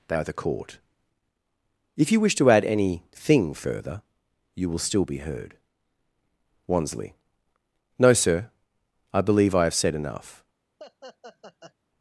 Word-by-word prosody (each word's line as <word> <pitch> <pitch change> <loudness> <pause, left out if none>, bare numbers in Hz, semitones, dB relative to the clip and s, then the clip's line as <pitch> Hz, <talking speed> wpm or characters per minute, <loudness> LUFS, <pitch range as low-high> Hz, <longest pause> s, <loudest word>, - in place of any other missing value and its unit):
They - - -3
are - - -2
the - - -9
Court. - - -8 1.2
If 150 +6 +2
you 225 - +5
wish 210 -4 +2
to 140 -4 +5
add 105 -3 +6
any 95 -5 -2
thing 135 - +2
further - - -8 0.5
you 90 0 -4
will 85 0 -5
still - - 0
be 70 0 -8
heard. 75 +2 -11 1.1
Wansley. 90 -4 -4 0.8
No 125 0 +7
sir, 100 -1 +1 0.6
I 95 - +2
believe 100 0 +2
I 90 - +4
have 80 - -2
said 80 - +1
enough. 75 -3 -11
95 Hz, 130 wpm, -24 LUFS, 80-115 Hz, 1.2 s, No